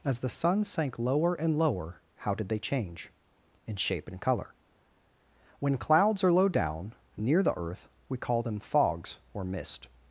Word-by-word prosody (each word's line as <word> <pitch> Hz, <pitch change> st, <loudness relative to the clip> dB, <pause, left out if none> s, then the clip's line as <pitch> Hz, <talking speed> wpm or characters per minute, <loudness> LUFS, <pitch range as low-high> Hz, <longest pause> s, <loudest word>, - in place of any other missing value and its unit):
As 130 Hz, -4 st, 0 dB
the 130 Hz, -, -1 dB
sun 180 Hz, -, +3 dB
sank 160 Hz, -, 0 dB
lower 145 Hz, +9 st, +2 dB
and 160 Hz, -1 st, 0 dB
lower, 90 Hz, -, -1 dB, 0.2 s
how 100 Hz, -, -2 dB
did 100 Hz, -1 st, -5 dB
they 110 Hz, -, 0 dB
change, 105 Hz, -7 st, -4 dB, 0.6 s
in 110 Hz, -, -5 dB
shape -, -, 0 dB
and 90 Hz, +1 st, -10 dB
color? 125 Hz, -5 st, -1 dB, 1.0 s
When 140 Hz, -1 st, +1 dB
clouds 190 Hz, -, +4 dB
are 180 Hz, -2 st, +6 dB
low 190 Hz, +3 st, +6 dB
down, 85 Hz, -, -2 dB, 0.2 s
near 140 Hz, -, +3 dB
the -, -, +3 dB
earth, 85 Hz, +1 st, -7 dB, 0.2 s
we 130 Hz, -, -3 dB
call 120 Hz, -1 st, 0 dB
them 115 Hz, -3 st, -4 dB
fogs -, -, 0 dB
or 100 Hz, -, -6 dB
mist. 95 Hz, -4 st, -5 dB
125 Hz, 170 wpm, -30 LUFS, 100-160 Hz, 1.0 s, are